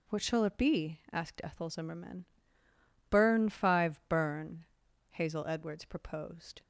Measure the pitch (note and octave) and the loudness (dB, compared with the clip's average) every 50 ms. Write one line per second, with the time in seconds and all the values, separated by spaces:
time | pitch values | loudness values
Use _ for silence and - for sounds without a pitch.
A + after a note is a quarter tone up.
0 | _ _ G#3+ G#3 - - - A#3 A3 G3+ F#3+ - A#3+ D4 D#4+ F#3+ D#3 D#3 D#3+ - | _ _ -4 -2 0 2 2 4 2 2 2 2 2 4 4 2 0 -2 -6 -12
1 | _ - - E3 E3 - - - - D#3 - - E3 E3 - - D#3+ D#3+ E3 E3+ | _ -6 -6 -6 -6 -6 -10 -12 -12 -12 -8 -8 -8 -8 -6 -8 -8 -8 -10 -12
2 | F3 F#3 - F3+ F3+ _ _ _ _ _ _ _ _ _ _ _ _ _ _ _ | -12 -12 -14 -14 -14 _ _ _ _ _ _ _ _ _ _ _ _ _ _ _
3 | _ _ - G3+ G#3+ A3+ A3+ A3+ A3 G#3+ - - - F#3+ F3+ F3 E3+ E3 D3+ - | _ _ 6 6 8 6 6 4 2 0 0 2 2 4 4 4 4 0 -2 -6
4 | _ _ E3 E3 D#3 D3+ D3 D3+ D#3 D#3+ E3+ E3 E3 _ _ _ _ _ _ _ | _ _ 0 2 2 0 -2 -6 -10 -10 -12 -16 -16 _ _ _ _ _ _ _
5 | _ _ - - E3+ D#3 D#3+ D#3 D3 - D#3+ D#3 D#3 D#3 D3+ D#3+ - _ - E3 | _ _ -4 -4 -4 -2 -2 -4 -4 -4 -4 -4 -6 -10 -10 -10 -12 _ -12 -12
6 | - - - D#3 D3+ - E3 E3 - - - - _ | -10 -10 -10 -10 -10 -10 -12 -16 -18 -20 -20 -20 _